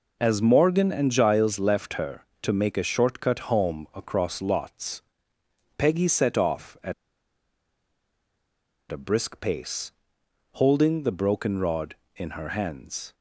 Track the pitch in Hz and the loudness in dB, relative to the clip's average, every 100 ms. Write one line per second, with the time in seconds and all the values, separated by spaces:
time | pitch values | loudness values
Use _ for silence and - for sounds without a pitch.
0 | _ _ 117 104 113 127 180 180 196 139 | _ _ 0 2 6 6 6 4 0 0
1 | 139 120 110 107 110 104 98 104 - - | 0 4 4 4 2 2 0 0 -2 -8
2 | 76 - _ _ - 98 104 98 90 - | -8 -10 _ _ -2 0 0 -2 -4 0
3 | 123 - 131 120 - 113 92 78 76 98 | 0 0 -4 -2 0 0 0 -4 -10 -16
4 | - 101 90 - 95 90 - _ - - | -4 -2 -2 -4 -2 -2 -4 _ -12 -12
5 | _ _ _ _ _ _ _ - 147 160 | _ _ _ _ _ _ _ 0 0 2
6 | 175 - 127 113 87 71 - - - - | 0 2 2 2 0 0 -8 -14 -12 -12
7 | _ _ _ _ _ _ _ _ _ _ | _ _ _ _ _ _ _ _ _ _
8 | _ _ _ _ _ _ _ _ _ 76 | _ _ _ _ _ _ _ _ _ -12
9 | 67 107 - - 110 76 - - - _ | -2 -2 -2 -6 -6 -4 -6 -10 -12 _
10 | _ _ _ _ _ - 135 143 156 160 | _ _ _ _ _ 0 2 4 2 2
11 | 135 90 98 104 107 98 92 80 78 - | -2 0 0 0 -2 0 0 -2 -6 -12
12 | _ - 82 76 78 95 92 69 69 - | _ -10 -8 -8 -6 -4 -4 -6 -12 -14
13 | - _ | -14 _